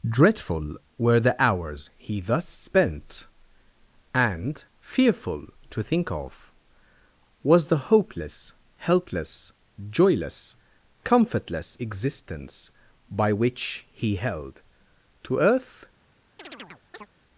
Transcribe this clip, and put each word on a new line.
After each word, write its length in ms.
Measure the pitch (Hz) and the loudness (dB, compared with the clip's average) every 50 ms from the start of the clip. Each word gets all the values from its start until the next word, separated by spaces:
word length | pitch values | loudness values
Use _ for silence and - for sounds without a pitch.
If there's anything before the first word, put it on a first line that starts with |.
| - | -2
Dreadful 680 | 117 110 123 151 208 220 - - - 87 80 76 73 - - _ _ _ | -2 4 6 6 6 4 2 -4 -4 -4 -4 -4 -6 -8 -10 _ _ _
were 220 | - 117 117 117 117 | 0 2 4 4 6
the 160 | 113 120 120 | 4 4 2
hours 540 | - 135 120 101 90 87 76 76 71 - - _ | 4 2 2 2 0 -4 -6 -8 -10 -12 -14 _
he 260 | _ - - 107 101 | _ -8 -6 -6 -4
thus 280 | 87 101 117 160 175 - | 0 0 -2 -2 0 -4
spent! 760 | - - - - - 190 175 117 78 73 - - - - - - _ _ - _ _ _ _ _ _ _ _ _ _ _ _ _ - | -6 -6 -6 0 2 2 2 2 -2 -8 -10 -12 -12 -12 -12 -16 _ _ -20 _ _ _ _ _ _ _ _ _ _ _ _ _ 2
and, 500 | 127 123 110 92 80 87 127 151 - - _ _ _ | 2 2 2 0 -2 -6 -6 -8 -8 -14 _ _ _
fearful 680 | _ - - - 262 247 190 - - 98 80 73 76 - _ - - - | _ -4 0 2 4 4 2 0 -6 -8 -6 -8 -10 -14 _ -20 -20 -8
to 140 | - 117 104 | -6 -6 -2
think 260 | - 160 175 170 - | 0 0 -2 0 -2
of, 420 | 90 78 69 67 - - - _ _ _ _ _ _ _ _ _ _ _ _ _ _ _ _ _ _ _ - | -4 -6 -6 -10 -14 -20 -20 _ _ _ _ _ _ _ _ _ _ _ _ _ _ _ _ _ _ _ 4
was 240 | 135 165 175 160 | 4 4 4 6
the 260 | - 170 143 - - 220 | 2 0 -2 2 4 4
hopeless, 600 | 220 185 - - 87 78 76 - - - - - _ _ _ _ | 4 4 2 -8 -10 -10 -8 -10 -12 -12 -12 -16 _ _ _ _
helpless, 760 | _ - - 175 180 180 - - 87 80 - - - - - _ _ _ _ _ - 101 104 | _ 0 2 2 2 2 -2 -6 -6 -6 -6 -8 -10 -12 -14 _ _ _ _ _ -14 -14 -4
joyless, 640 | 107 156 180 196 160 98 76 69 - - - - - _ _ _ _ _ _ _ _ _ _ | 2 4 4 4 4 0 -2 -6 -8 -8 -10 -10 -14 _ _ _ _ _ _ _ _ _ _
comfortless 760 | - 240 247 220 226 - 110 - - 85 80 80 - - - | 2 4 4 4 4 0 -4 -4 -4 -8 -6 -6 -8 -8 -8
existence 920 | 117 110 101 95 107 139 - - _ - 87 76 67 64 - - - - _ _ _ _ _ _ _ _ | -8 -6 -4 -2 -2 -2 -2 -2 _ -8 -10 -10 -10 -12 -12 -12 -12 -14 _ _ _ _ _ _ _ _
by 200 | 101 101 107 107 | -2 0 2 2
which 540 | 107 101 117 127 123 - - - - - - _ _ | 2 2 0 0 0 -2 -8 -8 -8 -10 -12 _ _
he 220 | - - 107 101 | -4 -2 -2 -2
held 480 | 87 104 123 92 76 71 67 - - _ _ _ _ _ _ _ _ _ _ _ _ | -2 -4 -6 -6 -6 -10 -12 -16 -20 _ _ _ _ _ _ _ _ _ _ _ _
to 160 | - - 123 | -6 -4 0
earth 480 | 135 147 196 247 262 - - - - - _ _ _ _ _ _ _ _ _ _ - 320 277 294 220 - 156 156 127 _ _ - 453 107 _ _ _ _ _ _ | 2 4 4 4 2 -2 -8 -20 -20 -20 _ _ _ _ _ _ _ _ _ _ -20 -20 -20 -18 -18 -18 -20 -20 _ _ _ -20 -20 -20 _ _ _ _ _ _